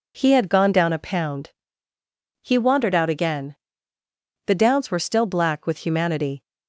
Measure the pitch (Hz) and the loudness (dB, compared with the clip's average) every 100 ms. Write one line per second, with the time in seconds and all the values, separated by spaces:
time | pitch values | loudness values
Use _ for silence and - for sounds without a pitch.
0 | _ - 262 269 190 190 196 185 170 160 | _ -2 2 2 4 2 4 2 2 -2
1 | - 180 156 139 139 _ _ _ _ _ | -4 -4 -4 -6 -12 _ _ _ _ _
2 | _ _ _ _ - 247 240 277 285 180 | _ _ _ _ -2 0 2 0 2 0
3 | 160 151 165 151 139 - _ _ _ _ | 0 -2 -2 -4 -8 -14 _ _ _ _
4 | _ _ _ _ - 180 220 277 - 175 | _ _ _ _ -4 2 4 2 -2 -6
5 | - 220 226 175 165 151 - 156 170 160 | -2 -2 0 0 0 -2 -4 -4 -2 -2
6 | 170 151 143 139 _ _ | -2 -2 -4 -6 _ _